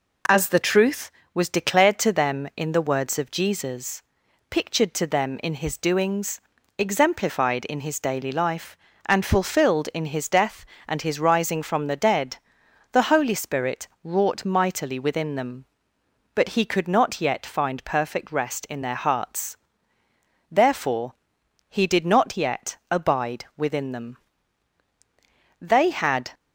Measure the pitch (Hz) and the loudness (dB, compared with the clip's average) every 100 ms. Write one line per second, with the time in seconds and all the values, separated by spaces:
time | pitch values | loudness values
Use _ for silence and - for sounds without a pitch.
0 | _ _ - 196 - 175 - 208 240 - | _ _ 2 2 4 0 4 4 4 0
1 | - _ _ 175 175 170 - 185 196 214 | -12 _ _ -4 -2 -2 2 6 4 4
2 | 220 165 143 139 139 - 160 165 151 139 | 0 2 0 -2 -8 -6 -2 0 2 0
3 | 131 - 131 - 190 196 131 127 - - | 0 -4 -4 -2 -2 -2 -6 -8 -10 -12
4 | _ _ _ _ _ 330 - - 202 - | _ _ _ _ _ -4 -2 0 0 0
5 | 160 147 135 135 165 151 156 - 175 185 | 0 0 0 -4 -6 -4 -6 -2 0 0
6 | 190 202 202 - _ _ _ - 196 202 | 0 -2 -6 -10 _ _ _ -6 -2 2
7 | 311 349 170 - 127 123 - 147 147 - | 2 2 -4 0 0 0 -6 -8 -6 -4
8 | 135 131 131 143 170 165 - - _ _ | -4 -4 -4 -2 -2 -4 -12 -20 _ _
9 | - 190 - 202 180 - 285 156 151 165 | 0 0 4 2 2 2 4 2 -2 -6
10 | 156 151 - 185 214 - - - - 156 | -4 -4 2 2 2 -4 -20 -20 -8 -4
11 | 165 147 160 165 165 160 151 156 147 143 | -4 0 2 2 0 -4 -4 -4 -2 0
12 | 220 185 131 - _ _ _ _ _ 254 | 2 2 -2 -12 _ _ _ _ _ 0
13 | - 311 269 196 - 139 127 - - _ | 4 2 2 -2 -2 -2 -2 -6 -14 _
14 | 165 180 202 - 190 185 185 - 135 131 | -4 0 2 0 0 2 0 -2 -6 -2
15 | 139 160 156 139 123 127 - _ _ _ | -2 -2 -4 -4 -6 -10 -18 _ _ _
16 | _ _ _ - 190 233 214 196 170 196 | _ _ _ 0 0 0 0 -2 2 2
17 | 254 - 151 127 - - 139 131 - 156 | 2 0 -2 -4 -6 -4 -2 -4 -2 -2
18 | 151 175 - 147 123 - - 143 127 123 | -2 -6 -4 -4 -4 -8 -10 -8 -6 -2
19 | 151 127 - - - - _ _ _ _ | 0 0 -4 -8 -10 -14 _ _ _ _
20 | _ _ _ _ _ 170 254 269 143 117 | _ _ _ _ _ 4 4 4 -2 -4
21 | 123 _ _ _ _ _ _ - 190 180 | -6 _ _ _ _ _ _ -2 2 2
22 | 170 233 - - 139 - - - _ 175 | 4 2 2 -2 -4 -4 -10 -14 _ 0
23 | 165 135 120 120 - - 151 147 135 123 | 2 0 -2 -6 -12 -4 -2 -2 -4 -8
24 | 117 127 _ _ _ _ _ _ _ _ | -10 -16 _ _ _ _ _ _ _ _
25 | _ _ _ _ _ _ 175 233 349 - | _ _ _ _ _ _ 2 4 4 2
26 | 156 131 123 - _ | 0 0 -4 -18 _